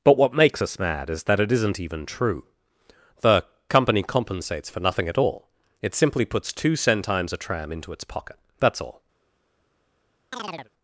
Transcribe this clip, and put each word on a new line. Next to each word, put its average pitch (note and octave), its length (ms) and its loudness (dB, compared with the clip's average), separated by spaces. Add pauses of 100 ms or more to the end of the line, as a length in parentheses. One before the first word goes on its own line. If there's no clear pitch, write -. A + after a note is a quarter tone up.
But C#3+ 140 8
what B2+ 160 4
makes D3 300 4
us - 180 -6
mad D2+ 300 -2
is D#2+ 140 -6
that G2+ 160 2
it G#2 120 2
isn't A2 260 0
even D#2+ 280 -8
true; G#2 380 -4 (760)
the G#2 240 4 (240)
Company A2+ 340 4
compensates F#2 680 -4
for - 100 -10
nothing F#2 280 0
at E2+ 100 -2
all, - 320 -2 (320)
it G2+ 120 -4
simply C#3+ 300 0
puts - 300 -4
two D#3+ 200 -2
centimes G2 600 -2
a - 20 -8
tram D#2+ 340 -8
into E2 220 -10
its - 120 -14
pocket, - 340 -12 (200)
that's - 220 0
all." - 220 -14 (1800)